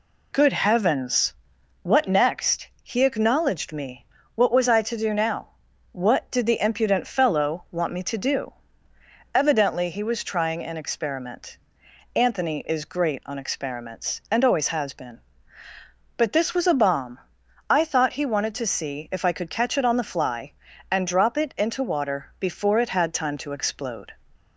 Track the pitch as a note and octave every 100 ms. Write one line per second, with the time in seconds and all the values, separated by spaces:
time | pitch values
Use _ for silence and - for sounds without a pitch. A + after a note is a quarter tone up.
0 | _ _ _ - C#4+ E3+ G3+ A#3 G3 C#3+
1 | B2+ - - - _ _ _ _ E3+ G#3
2 | - F#3+ A#3+ - - - - _ - A#3+
3 | C4 G#3+ G#3+ C#4 E4 F3+ - D3+ C3+ B2+
4 | _ _ _ - B3 B3+ B3 A3+ G#3+ A3+
5 | G#3+ G#3 A3+ E3 - _ _ _ _ F#3+
6 | F#3+ C4 - B3+ A3+ A#3 G#3+ G#3+ G#3+ F#3+
7 | - - C4 D#3 D3 E3+ - E3+ E3+ F3
8 | F3+ G#3+ A#3+ C4 - _ _ _ _ _
9 | _ - _ B3+ C#4+ A3+ G3+ F3 F3+ D#3+
10 | G#3+ A#3 - F3+ E3 E3 - E3 D3+ -
11 | D3 C3+ B2 A#2 - - _ _ _ -
12 | _ - B3 A#3 E3+ D3+ - D#3+ D3+ F3+
13 | E3 C3+ - C#3 C3 - C3+ B2 A#2 A2+
14 | - - _ A#3 C4 F3 - E3 C#3+ -
15 | B2+ A2+ _ _ _ - - - - _
16 | _ - A3+ D#4+ E4 F4 F4 C#4 G3+ D3+
17 | B2 B2 _ _ _ _ _ C4 D#4+ B3+
18 | B3+ - C#4+ G#3 G#3+ G#3+ A3+ - D3+ C#3+
19 | E3 F#3 F3+ F3 E3+ - B3 - B3 A#3+
20 | A3 E3+ C#3 A#2 C3+ _ - - - F#3+
21 | F3+ F3+ A3 D4+ D4+ - G#3+ A#3+ B3 D3+
22 | C#3 C#3 - _ F#3 - G3+ G#3+ A#3+ F#3+
23 | E3+ - D#3 C#3+ C#3+ C#3+ - - C3+ A2+
24 | A2 - _ _ _